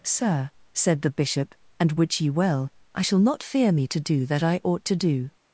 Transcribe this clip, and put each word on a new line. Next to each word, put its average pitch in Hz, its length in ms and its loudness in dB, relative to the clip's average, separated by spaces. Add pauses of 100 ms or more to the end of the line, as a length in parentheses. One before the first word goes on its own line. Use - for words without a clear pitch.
"Sir," 151 480 -2 (220)
said 156 280 0
the 151 80 0
Bishop, 139 440 -2 (260)
"and 170 140 2
wit 160 260 0
ye 151 100 0
well 143 400 0 (260)
I 196 60 -4
shall 190 200 2
not 240 240 2
fear 247 280 2
me 143 160 2
to 160 120 -4
do 143 260 0
that 143 160 0
I 165 220 0
ought 175 220 -2
to 196 100 0
do. 143 340 0 (240)